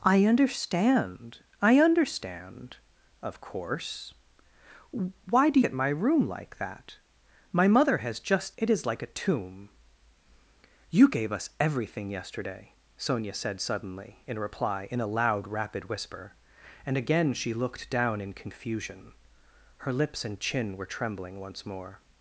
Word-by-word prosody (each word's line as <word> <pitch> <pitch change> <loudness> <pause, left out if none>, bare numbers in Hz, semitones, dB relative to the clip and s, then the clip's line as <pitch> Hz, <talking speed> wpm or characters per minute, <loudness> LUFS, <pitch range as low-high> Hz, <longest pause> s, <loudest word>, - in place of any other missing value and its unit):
"I 195 0 +7
understand, 210 - +2 0.2
I 230 +7 +8
understand... 330 -1 +1 0.4
of - - -8
course... - - -7 0.8
why 225 - +2
do 285 - +6
at - - 0
my 130 +1 +1
room 245 - +3
like - - -11
that? - - -9 0.5
My 180 +2 +5
mother 260 +6 +6
has 115 -2 -5
just 195 0 -1
it 225 - -1
is 220 -4 +2
like - - -2
a - - -10
tomb." 100 - -3 1.2
"You 260 +11 +9
gave 110 - -2
us 100 - -5
everything 115 -9 -2
yesterday," 95 -2 -9 0.2
Sonia 110 -4 -3
said 100 -1 -4
suddenly, 95 +2 -6
in 125 -4 -6
reply, 100 -2 -4
in 125 -1 -2
a 105 -2 -3
loud 110 -4 +1
rapid 105 0 -6
whisper; - - -8 0.5
and 135 - -2
again 155 +2 +2
she 115 -1 -3
looked 125 +1 -5
down 120 -5 0
in 100 -1 -9
confusion. 110 +2 -9 0.6
Her 130 - -4
lips 150 -2 -1
and 105 -3 -7
chin 105 -5 -2
were 95 - -7
trembling 95 -3 -7
once 95 0 -11
more. 95 -1 -11
120 Hz, 140 wpm, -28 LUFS, -, 1.2 s, You